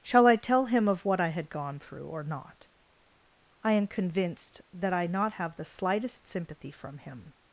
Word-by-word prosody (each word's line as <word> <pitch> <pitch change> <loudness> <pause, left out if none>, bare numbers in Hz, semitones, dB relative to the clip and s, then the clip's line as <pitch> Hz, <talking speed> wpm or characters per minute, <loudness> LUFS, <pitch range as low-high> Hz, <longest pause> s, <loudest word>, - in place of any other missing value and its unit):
Shall 245 -1 +7
I 240 - +10
tell 255 +4 +3
him 235 -3 +3
of 195 -2 +1
what 190 -1 +2
I 170 -2 +3
had 165 -2 -6
gone 145 -2 -7
through - - -14
or 155 -1 -8
not? 150 -3 -10 0.9
I 220 0 +3
am 205 -1 +3
convinced 185 -4 -3
that 185 +1 -2
I 175 -1 +1
not 200 +5 0
have 170 -4 -6
the 155 - -10
slightest 210 +8 -3
sympathy 155 -7 -9
from 140 0 -14
him. 120 -8 -17
185 Hz, 190 wpm, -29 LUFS, 155-215 Hz, 0.9 s, I